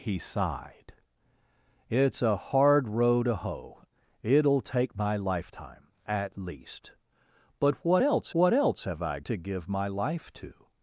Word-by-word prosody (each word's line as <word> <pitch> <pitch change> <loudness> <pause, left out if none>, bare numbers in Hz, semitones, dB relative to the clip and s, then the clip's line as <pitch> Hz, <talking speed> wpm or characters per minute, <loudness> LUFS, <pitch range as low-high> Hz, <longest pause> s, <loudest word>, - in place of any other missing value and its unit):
He 105 -5 -2
sighed. - - -5 0.9
"It's 135 +2 +1
a 110 -3 +3
hard 140 +5 +4
row 120 +3 +3
to 120 -1 0
hoe. 90 - -9 0.4
It'll 140 +2 +4
take 125 -1 -2
my 105 0 -1
lifetime, 95 -4 -6 0.2
at 100 -2 -3
least; 90 -9 -11 0.7
but 145 0 +3
what 180 +5 +4
else 290 +2 +1
what 180 +4 +5
else 285 +3 +2
have 90 -3 -6
I 75 -4 -4
to 115 - -3
give 95 -1 -7
my 100 0 -2
life 115 +12 -4
to?" - - -17
110 Hz, 145 wpm, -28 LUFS, 100-140 Hz, 0.9 s, what